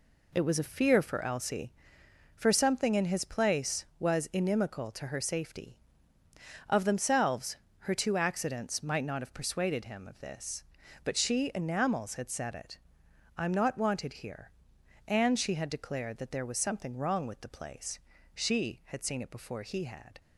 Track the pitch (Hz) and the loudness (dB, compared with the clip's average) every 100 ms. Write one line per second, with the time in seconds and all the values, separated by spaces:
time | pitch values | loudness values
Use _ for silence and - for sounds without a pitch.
0 | _ _ _ - 151 160 151 - 269 240 | _ _ _ 0 2 0 -2 2 6 6
1 | 151 - 127 123 - 110 - - - - | 6 -2 -2 -2 -4 -6 -8 -14 -20 -20
2 | - - - - 226 208 269 262 247 208 | -20 -20 -20 2 4 6 4 4 4 4
3 | 180 185 - - 220 156 135 - - _ | 4 0 -2 2 4 4 0 -6 -8 _
4 | 170 165 151 185 185 214 190 - 113 - | 2 2 2 0 4 4 2 -2 -6 -6
5 | 139 139 - 165 156 - - - _ _ | -4 -2 -2 -2 -4 -10 -14 -18 _ _
6 | _ _ _ - - - - 202 190 202 | _ _ _ -20 -20 -18 0 2 4 2
7 | - 269 175 123 - - _ _ - 190 | 4 4 4 2 -4 -10 _ _ -2 0
8 | 214 190 170 - 156 127 - - 151 151 | 2 2 2 0 -4 -4 -6 -6 -2 0
9 | 139 139 123 - - - 185 135 107 101 | 0 -4 -6 -6 -4 0 0 0 -4 -12
10 | 92 - 67 - - - - - - - | -14 -12 -12 -10 -8 -10 -12 -20 -20 -6
11 | - - - 240 277 190 165 175 254 160 | -2 0 2 2 0 -2 -2 2 2 2
12 | 104 - 123 - 120 85 - - - - | -2 -8 -6 -6 -6 -8 -14 -18 -20 -20
13 | - - - - 170 185 247 226 214 202 | -20 -20 -16 -4 0 2 2 2 0 0
14 | 139 - 107 - - - - - - - | -4 -8 -12 -12 -18 -20 -20 -20 -20 -20
15 | - 214 240 247 - 160 156 147 - 139 | 0 2 4 4 2 0 -2 -4 -4 -4
16 | 117 113 131 135 123 120 - 202 - 123 | -4 -6 -6 -4 -4 -2 -2 -2 -6 -4
17 | 151 190 131 104 - - 76 67 - - | 0 0 -2 -8 -14 -12 -12 -10 -12 -12
18 | - - - - - 226 131 - - 135 | -16 -20 -20 -6 0 2 0 -6 -10 -8
19 | - 135 117 117 - 117 104 190 147 90 | -6 -6 -8 -12 -8 -8 -6 -6 -6 -10
20 | - - _ | -16 -20 _